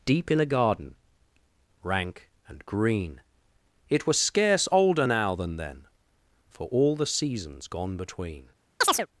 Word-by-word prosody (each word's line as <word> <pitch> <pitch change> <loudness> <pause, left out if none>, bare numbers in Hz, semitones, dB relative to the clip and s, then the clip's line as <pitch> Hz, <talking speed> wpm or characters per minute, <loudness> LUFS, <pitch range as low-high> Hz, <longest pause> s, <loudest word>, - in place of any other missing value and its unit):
"Deep 155 +5 +1
in 155 - +4
a 155 - +4
garden, 110 - 0 0.9
rank 90 -1 -4 0.2
and - - -19
green, 100 - -2 0.7
It 150 +2 0
was 155 - +3
scarce 205 -3 +4
older 185 -7 +4
now 110 -6 +1
than 85 -3 -7
then, 70 -4 -11 0.6
For - - -11
all 140 +4 +3
the 150 -1 -2
seasons 105 - -4
gone 95 +1 -7
between." 85 -7 -11
105 Hz, 130 wpm, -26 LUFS, 90-150 Hz, 0.9 s, in